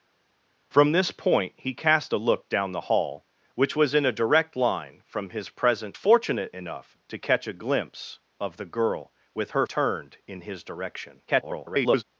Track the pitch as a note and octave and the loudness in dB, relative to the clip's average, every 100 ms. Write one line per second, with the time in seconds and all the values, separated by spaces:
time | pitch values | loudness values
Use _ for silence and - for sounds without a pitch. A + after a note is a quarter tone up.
0 | _ _ _ _ _ _ _ C#3+ D3 E3 | _ _ _ _ _ _ _ 4 6 4
1 | F3+ - F#3 B2+ F#2 _ C3 C3 D#3 D#3 | 0 -2 2 2 0 _ -8 -2 0 0
2 | - A2 A#2 G2+ _ G2+ G2 F2+ - G#2+ | 0 0 2 0 _ -2 -2 -6 0 0
3 | D#2 C#2+ _ _ _ - C#3 D3 D3 D3 | 0 -8 _ _ _ -2 0 2 4 4
4 | C#3 A2 A#2 D3+ D#3+ B2+ A#2+ F#2 D2 D2 | 2 0 2 2 2 0 0 0 -6 -18
5 | _ A2 G2 A2 G2 - B2 A#2 G#2 - | _ -8 -6 -8 -10 0 2 2 -6 -4
6 | F#3 A#3 - A#2 F#2+ F#2 F2 D2 - _ | 4 4 4 -4 -4 -8 -8 -10 -12 _
7 | _ - - B2+ A#2 F2+ A2+ C#3 D#2 - | _ -10 0 0 0 -8 -2 -2 -4 -12
8 | - - _ _ G2+ F2+ F#2 A2+ A2+ F2 | -18 -18 _ _ -8 -8 -8 -2 0 0
9 | C#2+ _ _ - - C#3 A#2+ - C3+ F2+ | -8 _ _ -6 -2 0 0 0 0 -2
10 | C#2+ - - F#2 F2+ F#2 - E2+ F#2 - | -8 -20 -14 -12 -10 -10 -10 -8 -8 -10
11 | - C2+ - C3+ D2+ E2 C#2+ A#2+ B2 A#2 | -16 -18 -2 -2 -2 -10 -4 0 2 2
12 | - | 0